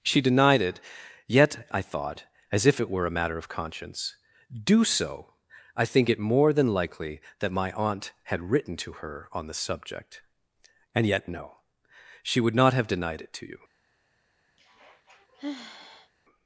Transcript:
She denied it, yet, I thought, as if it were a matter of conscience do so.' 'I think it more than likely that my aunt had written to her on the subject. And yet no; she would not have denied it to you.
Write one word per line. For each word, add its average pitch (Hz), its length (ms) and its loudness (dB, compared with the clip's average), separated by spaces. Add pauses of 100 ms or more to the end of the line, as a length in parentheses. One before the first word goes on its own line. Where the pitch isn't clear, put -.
She - 180 2
denied 131 400 6
it, 92 180 -2 (480)
yet, 139 440 4
I 98 100 -2
thought, 73 440 -6 (260)
as 101 140 0
if 139 160 4
it 104 80 -2
were 92 160 -2
a 85 60 -2
matter 85 260 -2
of 82 120 -12
conscience - 680 -10 (340)
do 156 340 4
so.' - 480 -4 (440)
'I 120 80 2
think 120 240 4
it 113 100 2
more 127 340 4
than 135 200 2
likely 85 480 -4 (180)
that 95 140 -4
my 95 180 -2
aunt 107 420 -4 (120)
had 90 260 -4
written 120 260 0
to 85 160 -12
her 73 380 -14
on 82 160 -8
the 78 60 -12
subject. - 720 -10 (680)
And 113 140 2
yet 98 220 0
no; 76 300 -12 (640)
she - 180 0
would 113 140 0
not 131 180 6
have 123 140 0
denied 87 340 -4
it - 140 -18
to - 120 -14
you. - 140 -18 (2750)